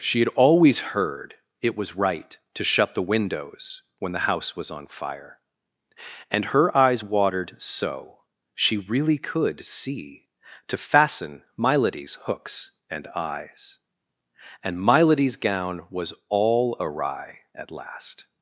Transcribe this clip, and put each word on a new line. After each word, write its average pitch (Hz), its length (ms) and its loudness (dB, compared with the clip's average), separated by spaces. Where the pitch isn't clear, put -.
She - 160 -2
had 117 120 4
always 147 500 6
heard 71 560 -4
it 113 140 0
was 101 200 -6
right 92 400 -2
to - 80 -4
shut - 320 2
the 98 80 0
windows 87 800 -4
when 90 140 -4
the 90 120 -4
house 87 300 -2
was 82 160 -6
on 73 160 -12
fire; 71 520 -12
and 104 140 0
her 160 300 2
eyes 127 280 4
watered 98 600 -2
so, - 580 -6
she - 240 0
really 135 400 0
could 113 480 -4
see 90 600 -8
to - 100 -4
fasten 147 640 2
mylady's 113 680 0
hooks - 480 -8
and 76 280 -10
eyes, 78 640 -8
and 90 180 -4
mylady's 139 560 4
gown 90 540 -4
was 90 240 -6
all 117 520 2
awry 73 600 -6
at - 200 -14
last. - 540 -14